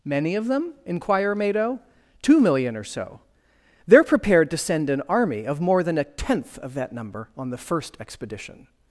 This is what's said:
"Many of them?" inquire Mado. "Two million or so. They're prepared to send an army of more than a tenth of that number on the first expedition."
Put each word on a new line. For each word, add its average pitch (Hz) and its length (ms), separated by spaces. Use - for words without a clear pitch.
"Many 147 320
of 220 120
them?" 294 260
inquire 196 500
Mado. 214 440
"Two 311 180
million 135 360
or 107 80
so. - 360
They're 254 160
prepared 202 480
to 165 60
send 156 320
an 139 200
army 170 360
of 143 140
more 180 240
than 165 140
a 147 60
tenth - 560
of 127 160
that 131 180
number 110 440
on 131 120
the 123 80
first - 420
expedition." 107 680